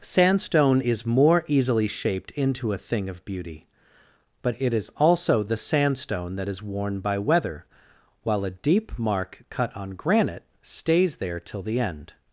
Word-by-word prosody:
Sandstone 180 Hz, -8 st, +4 dB
is 120 Hz, -3 st, 0 dB
more 145 Hz, +9 st, +5 dB
easily 125 Hz, -6 st, +3 dB
shaped 95 Hz, -2 st, -3 dB
into 135 Hz, -5 st, -1 dB
a 100 Hz, -, -2 dB
thing 100 Hz, -2 st, -4 dB
of 90 Hz, -1 st, -12 dB
beauty, 85 Hz, -5 st, -9 dB, 0.7 s
but 120 Hz, -2 st, -1 dB
it 125 Hz, -3 st, +1 dB
is 110 Hz, -3 st, -1 dB
also 160 Hz, -8 st, +4 dB
the 110 Hz, +2 st, -2 dB
sandstone 130 Hz, -, 0 dB
that 95 Hz, 0 st, -5 dB
is 100 Hz, +1 st, -5 dB
worn 100 Hz, -1 st, -4 dB
by 100 Hz, 0 st, -1 dB
weather, 105 Hz, -, 0 dB, 0.6 s
while 105 Hz, -3 st, 0 dB
a 95 Hz, -, -4 dB
deep 160 Hz, -, 0 dB
mark 100 Hz, -5 st, -3 dB
cut -, -, -3 dB
on 95 Hz, -1 st, -8 dB
granite 95 Hz, -, 0 dB, 0.2 s
stays 165 Hz, -1 st, +1 dB
there 85 Hz, -2 st, -5 dB
till 95 Hz, +2 st, -8 dB
the 115 Hz, +3 st, -2 dB
end. 80 Hz, -11 st, -5 dB
110 Hz, 160 wpm, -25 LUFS, 95-140 Hz, 0.7 s, more